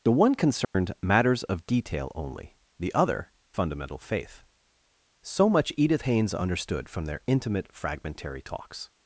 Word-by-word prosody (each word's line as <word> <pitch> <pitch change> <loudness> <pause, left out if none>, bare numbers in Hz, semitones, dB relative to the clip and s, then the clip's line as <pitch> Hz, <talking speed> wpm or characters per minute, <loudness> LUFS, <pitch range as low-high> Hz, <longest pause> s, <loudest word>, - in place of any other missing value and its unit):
The 115 - +6
one 215 - +7
concerned 125 - +1
matters 115 +6 +5
of 95 -2 -5
detail 75 - -1
only; 65 -2 -10 0.2
the - - -3
other - - +2 0.2
fundamental 75 -5 -4
faith.... - - -6 0.8
So 195 +3 +4
much 155 -7 +4
Edith 150 +1 +4
Haynes 110 -5 +2
understood 90 -1 -3
from - - -6
their 75 -1 -6
intimate 120 -7 0
fragmentary 70 -3 -7
talks. - - -11
105 Hz, 140 wpm, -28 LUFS, 75-130 Hz, 0.8 s, one